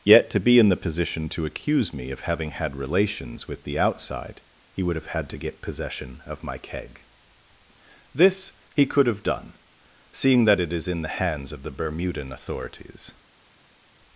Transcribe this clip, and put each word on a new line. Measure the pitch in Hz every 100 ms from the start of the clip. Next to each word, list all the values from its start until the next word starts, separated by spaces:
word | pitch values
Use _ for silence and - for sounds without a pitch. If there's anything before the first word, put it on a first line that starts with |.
Yet | 101 113 -
to | 104
be | 113 123
in | 107
the | 90
position | 90 80 82 - 78
to | -
accuse | 78 - - 151 110
me | 69 64
of | 65
having | - 80 78
had | - 78
relations | 69 67 87 104 - 62 58 -
with | 71
the | - 71
outside | 101 - - 64 - - _ _ _
he | -
would | 87
have | 80 -
had | 82 71
to | 78
get | 78 -
possession | - 73 73 - 65 64
of | - 76
my | 71 67
keg. | - 67 57 - - _ _ _ _ _ _ _ - - _
This | 123 190 185 - - _
he | -
could | 143 143
have | 127 101
done, | - 58 - - _ _ _ _ _
seeing | - 135 127
that | 110 98
it | 82
is | 85 85
in | 85
the | 78
hands | - 90 76 69
of | 73
the | 73
Bermudan | 69 78 78 90 78 67
authorities. | 65 - 71 62 - - - - - _ _ _ _ _ _ _ _ _